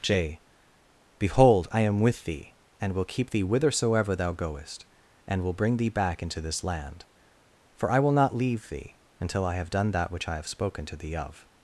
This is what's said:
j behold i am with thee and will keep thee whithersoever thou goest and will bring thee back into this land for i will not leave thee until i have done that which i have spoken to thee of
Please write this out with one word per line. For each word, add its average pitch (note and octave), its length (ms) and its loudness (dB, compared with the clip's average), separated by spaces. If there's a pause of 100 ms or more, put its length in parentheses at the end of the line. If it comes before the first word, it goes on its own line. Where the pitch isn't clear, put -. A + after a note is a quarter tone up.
j E2 380 0 (800)
behold G#2 520 6
i A2+ 100 2
am G#2 200 2
with A#2 240 0
thee - 320 -8 (240)
and F#2+ 140 -2
will F#2 100 0
keep - 280 -4
thee G#2 100 0
whithersoever A2+ 760 2
thou F2 160 -2
goest D#2 540 -8 (420)
and F#2+ 160 0
will F2+ 80 0
bring G#2+ 240 2
thee A#2 140 0
back F#2 320 0
into E2+ 180 -6
this D#2 240 -6
land D#2+ 400 -6 (720)
for F#2+ 160 -2
i C3 100 4
will C#3+ 140 4
not C#3 200 4
leave A#2+ 360 -2
thee C#2+ 260 -12 (240)
until F#2 240 -2
i F2+ 120 0
have F2 140 -4
done G2+ 220 0
that F2 180 -2
which F2 160 -6
i E2 100 -4
have D#2 120 -8
spoken F#2 380 -4
to - 100 -10
thee D#2 200 -8
of D2 300 -8 (180)